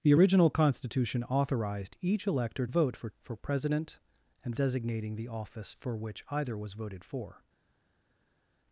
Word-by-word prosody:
The 145 -1 +9
original 180 0 +8
Constitution 125 -5 +2
authorized 115 -8 -1
each 200 +3 0
elector 130 - 0
vote 130 +1 +2
for 115 - -7
for 115 - -9
President 150 +6 -2 0.4
and 120 -2 -5
Designating 115 -5 -1
the 115 +2 -6
office 110 -1 -9
for 120 -3 -4
which 110 -1 -8
either 145 -7 -2
was 105 -2 -8
voted 105 -4 -8
for. - - -9
125 Hz, 140 wpm, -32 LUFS, 110-145 Hz, 0.4 s, The